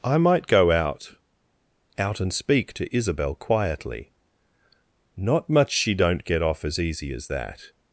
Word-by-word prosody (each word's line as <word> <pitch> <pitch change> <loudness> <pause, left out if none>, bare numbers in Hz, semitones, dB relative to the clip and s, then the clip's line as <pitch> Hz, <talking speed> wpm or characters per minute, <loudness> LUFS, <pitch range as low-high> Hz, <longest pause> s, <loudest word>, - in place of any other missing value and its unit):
I 135 +5 +2
might 175 +1 +4
go 85 - +6
out 80 -4 -1 0.8
out 100 +1 -2
and 95 -1 -3
speak 135 +2 +1
to - - -7
Isabel 85 - -2
quietly" 110 -3 -3 1.0
"Not 115 - 0
much 145 -2 +4
she 110 - +2
don't 85 -2 +1
get 85 -2 -1
off 80 -1 -2
as 75 +3 -3
easy 80 -5 -4
as - - -11
that!" - - -9
95 Hz, 150 wpm, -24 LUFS, 80-120 Hz, 1.0 s, go